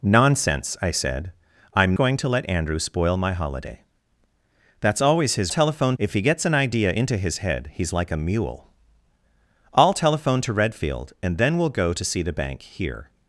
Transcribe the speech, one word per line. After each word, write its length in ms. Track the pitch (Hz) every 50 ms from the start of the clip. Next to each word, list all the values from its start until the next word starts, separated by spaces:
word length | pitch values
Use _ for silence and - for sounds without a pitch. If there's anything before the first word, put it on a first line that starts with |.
"Nonsense!" 760 | - 98 104 117 131 139 139 - - 82 73 67 - - - -
I 100 | - 87
said. 400 | 80 - - 67 64 67 87 92 - _ _ _ _ _ _ _ _
"I'm 220 | - 95 92 92
going 220 | - 135 127 135
to 120 | 131 - 135
let 200 | 123 127 - -
Andrew 300 | 92 85 80 76 78 80
spoil 380 | - - - 90 85 85 90
my 160 | 92 90 95 92
holiday. 500 | 87 82 73 67 65 71 - - _ _ _ _ _ _ _ _ _ _ _ _ _ _ _ _ _ _ _ _ _
That's 200 | - 104 107 -
always 340 | 135 143 156 170 156 113 -
his 180 | 117 98
telephone: 480 | 87 - - 151 156 147 - 139 127 127 -
if 140 | 104 101 -
he 80 | 104
gets 240 | 98 139 165 - -
an 100 | 165 156
idea 360 | 143 135 123 110 117 104 92
into 260 | 82 107 123 - 127
his 220 | 95 95 85 - -
head 320 | - 92 71 62 65 69 -
he's 200 | - 90 80 -
like 180 | 87 87 -
a 60 | 85
mule. 520 | 78 78 85 101 113 98 64 58 - - _ _ _ _ _ _ _ _ _ _ _ _ _ _ _ _ _ _ _ _ _ -
I'll 200 | - 165 180 196
telephone 480 | - 170 151 151 143 - 139 131 127 123
to 100 | - 107
Redfield, 600 | 104 104 113 110 - - 73 65 60 64 - - _
and 160 | - 92 87
then 200 | 80 117 139 165
we'll 120 | 170 170 156
go 240 | 120 110 92 85 87
to 120 | - 95
see 180 | - - 92 80
the 100 | 85 76
bank 300 | - 71 67 67 - -
here." 480 | - - - 95 71 60 53 - _ _ _ _